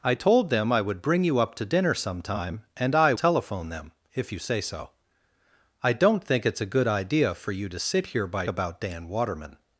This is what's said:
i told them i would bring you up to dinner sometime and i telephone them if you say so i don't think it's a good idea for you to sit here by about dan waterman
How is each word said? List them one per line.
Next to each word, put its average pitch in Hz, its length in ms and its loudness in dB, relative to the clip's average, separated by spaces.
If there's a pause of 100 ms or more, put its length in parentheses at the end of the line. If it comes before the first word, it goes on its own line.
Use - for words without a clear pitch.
i 123 120 2
told 208 360 4
them 113 220 2
i 117 100 4
would 98 200 -2
bring 175 220 2
you 151 160 2
up 113 160 0
to 117 100 -4
dinner 165 280 2
sometime 90 680 -6 (140)
and 131 180 0
i 156 180 4
telephone 110 560 0
them 78 240 -10 (220)
if - 180 -4
you 95 60 -8
say 113 220 -2
so 80 300 -10 (920)
i 123 100 2
don't 190 320 4
think 127 200 0
it's - 160 0
a 107 60 -2
good 120 220 0
idea 104 460 0
for - 180 -8
you 98 160 -6
to 90 100 -8
sit - 280 -2
here 104 200 -2
by 92 200 -4
about 90 340 -4
dan 85 280 -8
waterman 87 480 -6 (220)